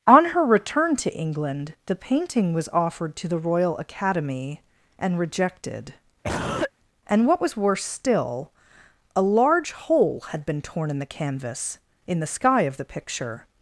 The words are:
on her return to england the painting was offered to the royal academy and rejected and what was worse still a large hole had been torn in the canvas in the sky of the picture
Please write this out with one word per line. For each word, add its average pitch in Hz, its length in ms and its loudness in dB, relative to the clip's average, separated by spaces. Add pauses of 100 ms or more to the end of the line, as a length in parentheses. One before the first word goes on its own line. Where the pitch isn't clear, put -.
on 285 180 10
her 339 180 0
return 294 540 2
to - 160 -4
england 147 640 -4 (100)
the 190 100 -2
painting 247 580 0
was 165 200 -2
offered 165 440 -2
to - 100 -8
the 170 100 0
royal 170 400 0
academy 147 840 -4 (360)
and 180 220 -2
rejected 170 720 -4 (1120)
and 220 200 4
what 349 140 4
was 339 160 -2
worse 202 260 0
still 139 680 -2 (640)
a 196 80 2
large 247 520 4
hole 180 580 2
had 151 140 -8
been 147 160 -2
torn 160 280 -6
in 143 100 -4
the 139 60 -6
canvas 135 760 -8 (280)
in 175 140 -2
the 156 60 -4
sky 262 340 2
of 139 160 0
the 139 80 -8
picture - 600 -10 (160)